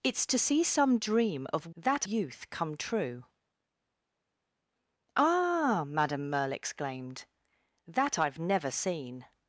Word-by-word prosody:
It's 260 - +2
to 255 - +3
see 290 +7 +4
some 280 -7 +4
dream 215 - 0
of 165 +1 -4
that 265 +6 0
youth 195 - -3
come 155 -3 -4
true." 130 - -4 1.9
"Ah," 325 - +3
Madame 145 -1 -1
Merle 140 -1 0
exclaimed, 130 -2 -7 0.6
"that 265 +5 0
I've 155 -1 0
never 170 -7 0
seen! 130 -9 -4
165 Hz, 115 wpm, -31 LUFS, -, 1.9 s, see